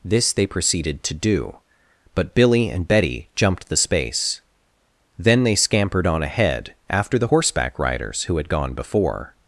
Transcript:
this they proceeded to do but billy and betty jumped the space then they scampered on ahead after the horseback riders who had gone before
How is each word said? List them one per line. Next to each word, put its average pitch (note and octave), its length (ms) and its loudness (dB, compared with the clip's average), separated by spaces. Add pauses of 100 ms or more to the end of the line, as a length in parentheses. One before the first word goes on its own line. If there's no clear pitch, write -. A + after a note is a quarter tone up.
this G#2+ 300 0
they G2+ 140 0
proceeded D#2 560 -4
to - 100 -6
do D#2 440 0 (580)
but F2 200 -4
billy A#2+ 340 4
and F2+ 180 -4
betty E2+ 480 2
jumped G2 340 0
the D#2 80 0
space - 640 -2 (760)
then A2+ 260 4
they A2+ 120 4
scampered G2 520 0
on D#2+ 160 0
ahead D2+ 500 -2 (160)
after G2+ 300 0
the A2+ 80 0
horseback A2+ 540 0
riders A#1+ 460 -4
who E2+ 120 -2
had D2 120 -4
gone C#2 260 -2
before B1+ 600 -4 (120)